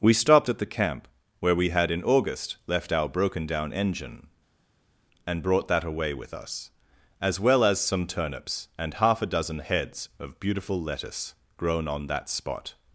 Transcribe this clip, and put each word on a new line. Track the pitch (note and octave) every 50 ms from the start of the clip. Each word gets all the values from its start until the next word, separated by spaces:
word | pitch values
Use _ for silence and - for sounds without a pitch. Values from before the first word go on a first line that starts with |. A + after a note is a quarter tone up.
| -
We | A2 A2+
stopped | - - - D#3 D3 D3 -
at | A2+ -
the | G#2 - -
camp | - G#2 E2+ C#2+ A#1+ - - _ _ _ _ _ _
where | - F2 F2
we | F2 F2+ F2
had | E2+ F2 F2 E2
in | E2+ E2+
August | F#2+ A#2 C3 C3+ G#2 - C2 - - - - _ _
left | - F2 F2 - -
our | E2+ D#2+ D#2
broken | C#2+ B1+ F2+ G2 F#2+ - E2+ D#2+
down | D2+ D#2 D2+ D2+ D2 -
engine, | F#2 G2+ G2 F2 - - A#1+ A1+ - - _ _ _ _ _ _ _ _ _ _ _ _ _ _ _ _ _ _ _ _
and | F2 F2 E2+
brought | D2+ F#2 F#2 F#2 - -
that | F2+ E2+ F2
away | E2 D#2 D#2+ D#2+ D2+ C#2+
with | C2 A1+ - -
us, | - - - - - - - _ _ _ _ _ _ _ _ _ _
as | F#2+ G2 E2+ F2+
well | G2+ C3 C3+ B2+ A#2
as | G2+ G2 F#2+
some | - - G2 F#2 F2+
turnips | E2+ - F2+ E2 D2+ C2+ B1+ - - - - - _ _ -
and | E2 D#2+ -
half | - A2 A2+ A2 -
a | A2+
dozen | F2+ F2 E2 D#2+ - D#2+ D2+
heads | C#2+ - F#2 E2+ C#2 B1+ - - - - _ _
of | D2 C#2+ C#2 _
beautiful | - G2 G2+ G2 - - G2 F2+
lettuce | E2 D#2 D2 - - - - - - - - _ _ _ _
grown | - E2+ E2+ E2 E2 D#2+ D2+
on | D2 D2 D2 C#2
that | D2 C#2+ - -
spot. | - - _ D2 B1 - - - - _ _ _